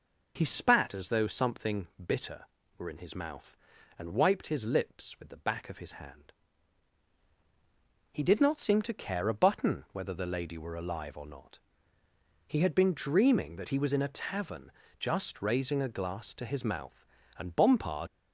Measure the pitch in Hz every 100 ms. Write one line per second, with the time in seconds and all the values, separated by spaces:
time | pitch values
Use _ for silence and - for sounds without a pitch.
0 | _ _ _ - 156 - - 233 113 95
1 | 92 113 107 - 127 117 110 104 90 -
2 | 87 85 - 78 - _ _ _ 87 76
3 | 85 90 82 71 - _ _ - - -
4 | 85 98 165 196 - 147 107 139 - -
5 | - - 78 - - 113 - - 87 -
6 | 71 76 73 _ _ _ _ _ _ _
7 | _ _ _ _ _ _ _ _ _ _
8 | _ - 139 208 285 311 - 214 214 208
9 | - 90 98 113 190 - 202 82 - 98
10 | 95 90 90 90 82 82 80 85 87 82
11 | 73 76 73 69 - - _ _ _ _
12 | _ _ _ _ _ 151 175 147 190 156
13 | 143 160 254 226 76 85 - 135 139 135
14 | 139 - - 196 196 76 - _ - _
15 | - 175 - - 101 127 131 143 135 110
16 | 90 98 - - 117 135 113 82 65 _
17 | _ _ _ - 90 - 214 247 - 76
18 | 85 _ _